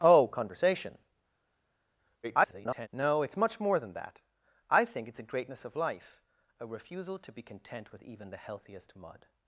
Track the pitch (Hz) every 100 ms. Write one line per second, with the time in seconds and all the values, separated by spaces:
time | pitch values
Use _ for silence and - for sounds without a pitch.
0 | 165 170 120 - 107 95 180 185 - -
1 | _ _ _ _ _ _ _ _ _ _
2 | _ _ 117 127 190 98 110 127 113 123
3 | 147 151 139 190 220 - 208 180 110 85
4 | - - _ _ _ _ _ 156 233 127
5 | 113 120 110 131 123 131 120 147 160 95
6 | - - _ _ _ _ 117 110 - 180
7 | 185 190 - 117 - 101 - 120 107 104
8 | - 107 98 92 - 101 - 98 - 95
9 | 82 - _ _